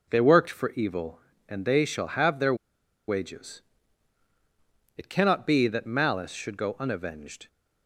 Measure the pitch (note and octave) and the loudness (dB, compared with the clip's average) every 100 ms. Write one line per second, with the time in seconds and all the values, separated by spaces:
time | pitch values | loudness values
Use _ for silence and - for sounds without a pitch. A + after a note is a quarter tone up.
0 | _ A#2 A#2+ E3+ E3+ - B2+ - G#2+ F2 | _ 2 6 6 4 -6 -6 -4 -4 -4
1 | E2 - _ _ _ G2+ F#2+ C#3 D3+ - | -8 -12 _ _ _ -6 0 2 0 -4
2 | F2 B2+ D#3+ C#3+ C3+ B2 _ _ _ _ | -6 0 0 2 0 0 _ _ _ _
3 | - G2 F2+ E2 - - _ _ _ _ | -4 -4 -4 -14 -18 -20 _ _ _ _
4 | _ _ _ _ _ _ _ _ _ - | _ _ _ _ _ _ _ _ _ -18
5 | - - G3 F3 - D3 A#2+ A2 A2+ B2 | -4 2 4 2 4 4 4 0 -4 -2
6 | D3+ F#2+ F2 - - G2+ G2+ - C3+ F#2+ | 0 -2 -6 -10 -10 -4 -6 -4 -6 -4
7 | F2 D#2 C#2+ - - _ _ _ | -6 -10 -16 -18 -20 _ _ _